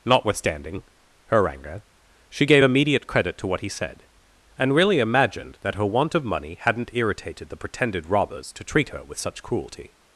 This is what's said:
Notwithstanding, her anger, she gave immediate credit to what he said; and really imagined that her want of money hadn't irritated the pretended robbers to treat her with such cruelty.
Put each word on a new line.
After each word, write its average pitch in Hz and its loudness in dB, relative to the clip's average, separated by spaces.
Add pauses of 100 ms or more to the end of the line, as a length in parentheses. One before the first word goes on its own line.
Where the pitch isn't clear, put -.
Notwithstanding, 95 0 (440)
her 104 4
anger, 73 -10 (460)
she - 0
gave 143 8
immediate 139 4
credit 92 -2
to 101 -8
what 92 -2
he 101 -8
said; - -10 (520)
and 135 2
really 180 4
imagined 117 0
that 95 -4
her 104 0
want 135 0
of 156 0
money 82 -4
hadn't 120 -2
irritated 98 -4
the - -12
pretended 92 -6
robbers 90 -2
to - -18
treat - 0
her 67 -12
with - -14
such - -8
cruelty. - -8 (180)